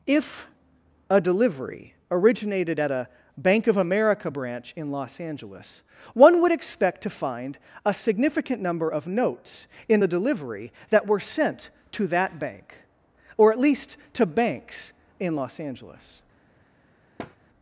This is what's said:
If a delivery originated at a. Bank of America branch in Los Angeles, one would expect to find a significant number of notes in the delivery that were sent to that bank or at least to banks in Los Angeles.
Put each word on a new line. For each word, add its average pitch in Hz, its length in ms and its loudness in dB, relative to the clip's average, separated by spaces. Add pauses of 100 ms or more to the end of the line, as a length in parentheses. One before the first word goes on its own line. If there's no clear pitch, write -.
If - 400 -2 (640)
a 196 120 4
delivery 180 720 -2 (140)
originated 185 720 2
at 147 120 0
a. 127 160 -4 (300)
Bank 190 280 2
of 208 120 2
America 202 520 0
branch 123 480 -8
in 151 140 -8
Los 139 300 -8
Angeles, 120 640 -14 (320)
one 330 260 8
would 349 100 4
expect - 500 -2
to 180 100 -6
find 131 480 -8 (260)
a 202 80 2
significant 240 680 -2
number 170 300 -2
of 156 160 -6
notes 190 640 -6 (200)
in 214 120 4
the 202 100 4
delivery 156 640 -4 (180)
that 202 160 4
were 202 140 2
sent - 500 -4 (220)
to 196 160 -4
that 175 320 -2
bank 113 360 -12 (600)
or 220 160 8
at 240 80 -4
least - 380 0 (160)
to 240 120 2
banks 165 680 -4 (260)
in 170 160 -4
Los 135 240 -6
Angeles. - 640 -14 (1400)